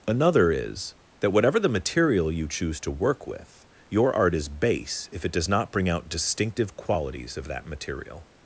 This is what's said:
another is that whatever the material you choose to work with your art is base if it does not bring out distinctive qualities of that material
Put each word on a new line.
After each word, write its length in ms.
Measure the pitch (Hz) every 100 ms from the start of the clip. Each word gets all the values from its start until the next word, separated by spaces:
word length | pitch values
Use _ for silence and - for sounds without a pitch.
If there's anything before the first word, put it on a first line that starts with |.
| -
another 440 | 120 165 151 85
is 440 | 71 53 52 - - _ _
that 120 | 101
whatever 280 | 101 117 208
the 100 | 196
material 640 | 104 - 170 165 101 80
you 160 | 82 76
choose 320 | - 85 78
to 100 | -
work 360 | 71 113 143 -
with 400 | - - - - - -
your 240 | 101 131
art 200 | 113 90
is 160 | 82 71
base 600 | 73 120 73 55 - -
if 120 | 92
it 80 | 92
does 160 | 87 87
not 240 | 101 -
bring 160 | 104 92
out 220 | 85 78
distinctive 680 | 82 - - 107 117 104
qualities 640 | - - 92 69 62 62 -
of 100 | 67
that 180 | 65 82
material 600 | 73 - 67 - - - _